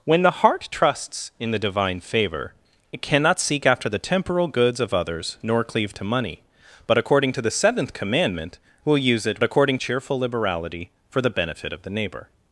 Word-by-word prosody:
When 165 +4 +4
the 180 - +7
heart 220 - +3
trusts - - -1
in 115 -2 -4
the 110 - 0
divine 95 -3 -1
favor, 100 -1 -2 0.4
it - - -12
cannot 155 +5 +4
seek 145 -3 +1
after 130 -1 +4
the 105 -2 -3
temporal 180 - 0
goods 120 -3 +2
of 120 - -1
others, 85 0 -3
nor 115 +1 +1
cleave 110 -3 -3
to 105 - -12
money, 110 -4 -3 0.5
but - - +4
according 140 -2 +3
to 130 - -4
the 110 -3 -1
Seventh - - +2
Commandment, 85 0 -1 0.3
will 150 -1 +4
use 120 -5 +2
it 105 - 0
according 140 -2 +3
cheerful 135 +2 -3
liberality 90 -9 -3 0.2
for - - -1
the - - +2
benefit - - -4
of - - -10
the 95 - -10
neighbor. 105 -3 -6
115 Hz, 185 wpm, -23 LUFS, 100-140 Hz, 0.5 s, the